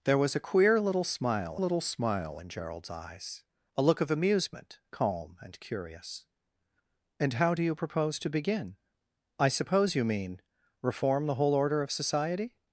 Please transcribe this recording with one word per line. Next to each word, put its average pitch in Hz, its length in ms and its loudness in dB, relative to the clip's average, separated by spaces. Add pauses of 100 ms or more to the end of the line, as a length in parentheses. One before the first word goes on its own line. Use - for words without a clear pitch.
There 139 140 4
was 139 180 2
a 151 100 -2
queer 208 340 6
little 190 240 0
smile 104 560 0
little 175 260 0
smile 95 600 -2
in 87 100 -12
Gerald's 85 400 -8
eyes, 85 560 -12 (320)
a 131 60 2
look 156 180 6
of 151 100 0
amusement, 180 680 -2 (140)
calm 87 480 -2
and 90 180 -16
curious. 85 680 -12 (920)
"And 139 140 2
how 170 200 2
do 170 120 0
you 165 100 0
propose 156 460 -2
to 156 100 -2
begin? 151 460 -2 (640)
I 139 80 6
suppose 185 480 2
you 123 80 2
mean, 95 360 -2 (400)
reform 135 460 0
the 143 80 -2
whole 143 180 2
order 143 300 2
of 139 80 -6
society?" 170 680 -2 (140)